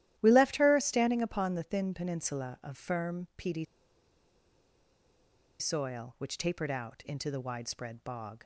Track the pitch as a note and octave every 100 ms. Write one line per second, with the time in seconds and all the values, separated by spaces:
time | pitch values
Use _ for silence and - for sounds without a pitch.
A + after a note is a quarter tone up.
0 | _ _ G#3+ B3 C4+ - C#4+ C#4+ - A#3+
1 | A#3+ A#3+ A3+ G#3 F#3+ F3 - G3+ F#3+ F3+
2 | F3+ E3+ - C#3 B2+ B2+ C#3+ C3+ - F3
3 | E3+ F3 F3+ - F#3 D#3+ D#3+ _ _ _
4 | _ _ _ _ _ _ _ _ _ _
5 | _ _ _ _ _ _ - D#3+ C3+ A#2+
6 | A#2+ - C3+ - E3+ F3 D3+ C3+ A2+ -
7 | - C#3+ D3+ C#3 B2+ A#2+ A#2 - A#2+ A#2
8 | - A#2+ A2 A2+